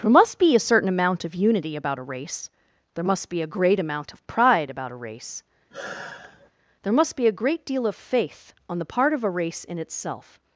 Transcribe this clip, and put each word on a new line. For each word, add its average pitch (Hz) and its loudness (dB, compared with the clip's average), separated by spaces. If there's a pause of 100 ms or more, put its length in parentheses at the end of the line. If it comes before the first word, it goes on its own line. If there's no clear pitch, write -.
There 214 2
must 349 6
be 320 6
a - 2
certain 220 4
amount 180 0
of 170 -8
unity 180 0
about 143 -4
a 127 -12
race, 135 -10 (460)
there 165 -4
must 185 0
be 170 -2
a 160 -4
great 185 2
amount 147 -6
of - -20
pride 202 2
about 131 -8
a 123 -12
race, 117 -12 (1400)
there 196 -2
must 302 2
be 247 0
a 220 6
great 262 -2
deal 262 -2
of 196 -2
faith - -4 (160)
on 175 -6
the 170 -4
part 277 0
of 247 -4
a 202 0
race 175 -4
in 170 -10
itself. - -10 (140)